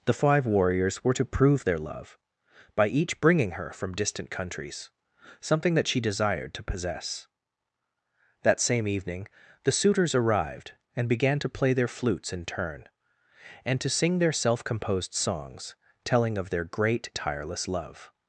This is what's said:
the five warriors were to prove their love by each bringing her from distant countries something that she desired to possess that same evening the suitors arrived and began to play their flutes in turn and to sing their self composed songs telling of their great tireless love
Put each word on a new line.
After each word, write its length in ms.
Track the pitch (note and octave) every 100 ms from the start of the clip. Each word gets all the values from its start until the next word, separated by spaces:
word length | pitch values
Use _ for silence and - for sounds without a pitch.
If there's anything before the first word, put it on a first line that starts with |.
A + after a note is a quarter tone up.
the 80 | -
five 340 | A#2 D3 C#3+ B2
warriors 560 | G2+ F#2 F#2 F#2+ -
were 100 | B2
to 120 | B2+
prove 380 | B2+ - C3+ C#3+
their 140 | - E2
love 400 | D2+ B1+ - - _ _ _ - -
by 120 | - G#2+
each 340 | C3+ E3+ -
bringing 300 | D#3 F3 G2+
her 200 | E2+ -
from 220 | - F#2+
distant 380 | F2+ G#2 - C2
countries 580 | - F2+ - C#2+ - - _ _ _ - -
something 340 | - D#3 F3
that 120 | D#3+ -
she 120 | C3
desired 540 | A2+ G2 G#2+ E2+ C2+
to 80 | -
possess 640 | - G#2 F2 D2 - - - _ _ _ _ _ _ _ _ _ _ _
that 160 | A2+ -
same 280 | - A#2+ G#2
evening 400 | G2+ F#2 F2+ G2 _ - _
the 80 | -
suitors 440 | - G3+ G3+ E3+
arrived 580 | B2+ A2+ G#2 D2+ B1+ - - _
and 120 | - A#2
began 320 | A#2+ C3+ C#3+
to 100 | C3+
play 240 | - C3+
their 140 | B2+ A#2+
flutes 460 | - A#2+ F2+ -
in 120 | F2+
turn 440 | E2+ - F2 C#2+ - _ _ _ _ _ - -
and 160 | - C3
to 100 | C3+
sing 300 | - E3 F3+
their 140 | E3+
self 300 | - A#2+ A#2
composed 500 | - A2 - F#2+ F2
songs 600 | - - E2+ C#2 B1+ - - _ _
telling 320 | - B2 A2+
of 140 | G#2 F2+
their 160 | F2
great 440 | E2+ - G#2+ A#2+ -
tireless 520 | - D#2 C#2+ D2+ - -
love 440 | F2+ D2+ C#2 - _